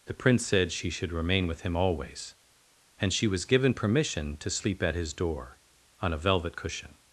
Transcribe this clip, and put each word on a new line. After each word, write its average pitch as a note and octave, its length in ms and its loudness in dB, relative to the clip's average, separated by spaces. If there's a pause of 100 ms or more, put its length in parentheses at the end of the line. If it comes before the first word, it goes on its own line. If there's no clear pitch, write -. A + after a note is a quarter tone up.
The - 80 -8
prince B2 320 4
said F#2 260 4
she - 180 -4
should E2 220 -4
remain F2 360 2
with E2 140 -4
him E2+ 140 -2
always, E2+ 600 -2 (640)
and G2 120 2
she - 160 0
was F#2+ 180 0
given B2+ 280 4
permission G2+ 640 -2
to - 120 -6
sleep F#2+ 320 -2
at E2 140 0
his E2 180 -4
door, D#2 460 -4 (420)
on F2 120 0
a D#2 40 -4
velvet F2 400 0
cushion. - 440 -10 (140)